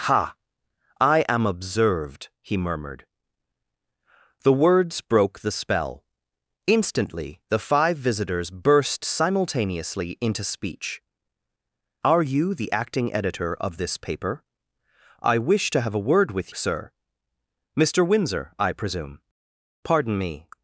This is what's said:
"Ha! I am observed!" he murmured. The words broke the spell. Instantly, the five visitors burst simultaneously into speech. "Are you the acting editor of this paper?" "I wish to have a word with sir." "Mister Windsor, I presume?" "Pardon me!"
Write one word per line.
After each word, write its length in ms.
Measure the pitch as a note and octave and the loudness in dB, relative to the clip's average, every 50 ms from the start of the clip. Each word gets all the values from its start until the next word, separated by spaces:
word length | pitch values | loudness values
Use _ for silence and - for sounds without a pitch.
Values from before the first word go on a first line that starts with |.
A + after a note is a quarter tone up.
| - | 2
"Ha! 280 | - C3+ A2+ E2 D2+ - _ _ _ _ _ _ _ _ _ _ _ _ _ | 2 2 2 2 -2 -8 _ _ _ _ _ _ _ _ _ _ _ _ _
I 240 | - C#3+ D#3 D#3+ - - | 2 4 4 4 2 2
am 160 | A#2+ A#2 A2+ | 0 2 2
observed!" 840 | G#2 F2+ F2 F#2 F#2 F2+ A2 A2+ G#2+ F#2 E2 D2+ C#2+ C2+ - - - _ _ | 0 0 -2 -8 -4 0 2 2 4 2 0 -4 -8 -10 -16 -20 -20 _ _
he 160 | _ - G#2+ | _ -4 -2
murmured. 480 | F#2+ F2 F2 E2 D2+ D2 C#2+ C2+ - - _ _ _ _ _ _ _ _ _ _ _ _ _ _ _ _ _ _ _ _ _ _ _ _ _ _ _ | -2 0 -2 -4 -4 -6 -10 -12 -14 -18 _ _ _ _ _ _ _ _ _ _ _ _ _ _ _ _ _ _ _ _ _ _ _ _ _ _ _
The 100 | _ C#3 | _ 4
words 480 | C3 C3+ D3+ F3 F3+ F#3 F3+ E3+ - - | 4 6 6 6 6 4 2 0 -4 -12
broke 420 | - _ A#2 A2 G2 G2 - - | -2 _ 4 4 4 4 0 -4
the 100 | - G#2+ | -4 -4
spell. 520 | - - - - G#2 F2 D2+ C2+ B1 C2 _ _ _ _ _ _ _ _ _ _ _ _ _ | -4 -4 -4 -2 -2 0 0 -4 -8 -12 _ _ _ _ _ _ _ _ _ _ _ _ _
Instantly, 720 | - G#3+ A3+ G#3 - - C3 G#2 - - E2+ D2+ C#2+ F2 _ _ _ | 2 2 2 2 0 -2 -2 -2 -2 -4 -8 -8 -8 -12 _ _ _
the 100 | A2 G#2+ | -2 -2
five 380 | - - D3 C#3+ D#3 E3+ F3 | 0 0 2 2 2 2 0
visitors 520 | D3 B2 B2+ A2 G2+ G#2 F2 F2+ F2 F2 F2 | 0 -2 -2 0 0 -4 -2 -2 -4 -4 -6
burst 560 | F#2+ F#2 F2+ C#3 D3 D3 C3+ - - - - | -10 -2 2 4 4 4 4 0 -6 -6 -6
simultaneously 1120 | - - - D#3+ F3+ G3 G3 F#3 D#3+ - C3 G#2+ F#2+ F2+ E2 D#2 - - F#2+ F2+ F2 - _ | -8 -2 0 0 0 2 0 -2 -2 -2 -2 -2 0 -2 -4 -6 -6 -6 -6 -6 -6 -6 _
into 240 | - A2+ G#2+ - G2+ | -2 -2 -2 -2 -6
speech. 600 | - - _ - F2+ D2+ _ - - - - _ _ _ _ _ _ _ _ _ _ _ _ _ _ _ _ _ _ _ _ - | -8 -8 _ -6 -8 -8 _ -10 -10 -10 -12 _ _ _ _ _ _ _ _ _ _ _ _ _ _ _ _ _ _ _ _ 0
"Are 200 | C#3 D#3+ F3 E3 | 2 2 2 2
you 320 | C3 C3+ C#3+ E3 F#3+ G3 | 0 0 0 0 0 -2
the 160 | - A2 - | -4 -4 -2
acting 420 | - G#2+ A#2+ - - C3+ A#2+ A#2 - | -2 -4 -4 -4 -2 -2 -2 -2 -2
editor 420 | G#2+ G2 F#2 - - F2+ E2+ E2+ | -2 -4 -4 -4 -2 -4 -4 -4
of 200 | - - G2 E2+ | -4 -6 -6 -4
this 200 | E2+ F2+ D#2+ - | -4 -6 -6 -6
paper?" 460 | - - - D#2+ - - F#2 A#2+ D3+ _ _ _ _ _ _ _ _ _ _ _ _ _ _ _ _ | -8 -6 -8 -8 -4 -4 -6 -6 -6 _ _ _ _ _ _ _ _ _ _ _ _ _ _ _ _
"I 160 | - A#2 A#2 | 0 2 2
wish 320 | A#2 A#2 C#3+ G3 G3+ - - | 2 4 2 2 2 2 0
to 120 | - C#3 | 0 0
have 120 | A#2 A2+ G2+ | 0 0 -2
a 140 | G#2+ G2 | -2 2
word 240 | A#2 D#3+ G3 G3 C#3 | 4 4 4 4 2
with 200 | G2 F#2+ F2+ - - | 0 -4 -4 -4 -10
sir." 360 | - - G2 E2+ D#2 E2 - _ _ _ _ _ _ _ _ _ _ _ _ _ _ _ _ _ | -6 -4 -2 -4 -4 -6 -14 _ _ _ _ _ _ _ _ _ _ _ _ _ _ _ _ _
"Mister 260 | C#3 D#3 D3+ - F3+ | 2 2 2 4 0
Windsor, 520 | F3 E3+ G#3 A3 F#3 A2+ G2 D#2+ C2+ - _ - | 2 2 2 2 2 0 -2 -6 -6 -8 _ -2
I 140 | G2+ F#2 | -2 -2
presume?" 480 | - - A2 G2 - F2 D2+ C#2 C#2+ - _ _ _ _ _ _ _ _ _ _ _ _ | -2 -2 -6 -4 -4 -6 -8 -8 -14 -18 _ _ _ _ _ _ _ _ _ _ _ _
"Pardon 340 | _ - E3 D#3 C3+ A2+ G#2 | _ 0 0 0 2 0 -2
me!" 320 | G2 F#2+ F2 D#2 D2 D#2+ _ - _ | -2 -2 -4 -6 -10 -14 _ -20 _